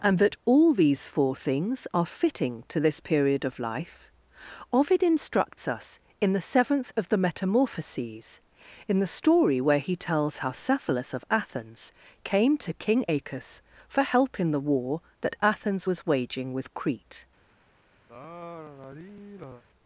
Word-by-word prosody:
And 200 -2 +4
that 205 +2 +4
all 305 +7 +7
these 145 - +3
four 135 -3 0
things 165 - -2
are 170 -1 +1
fitting 130 - -2
to 160 - -2
this 155 0 +3
period 140 -4 +1
of 130 -1 -6
life, 125 +8 -8 0.6
Ovid 290 +9 +4
instructs 325 -4 +1
us - - -4 0.2
in 195 -2 +3
the 195 -2 0
seventh 255 - +2
of 215 -6 -3
the 215 - +3
Metamorphoses, 175 - -1 0.5
in 200 -2 +2
the 195 -4 +2
story 315 - +4
where 145 +2 +3
he 175 +6 -4
tells 150 -3 -1
how 130 -1 -3
Cephalus 145 - 0
of 130 - -7
Athens 130 - -3 0.3
came 235 +10 +3
to 165 - -4
King 225 +7 0
acus 150 -4 -3 0.3
for 275 - +2
help 255 -3 +1
in 170 -4 0
the 145 -2 -1
war 140 +2 -1 0.2
that - - -3
Athens 205 -3 +1
was 180 -2 -2
waging 130 -2 -2
with 130 0 -7
Crete. - - -6
170 Hz, 140 wpm, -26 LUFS, 140-230 Hz, 0.6 s, all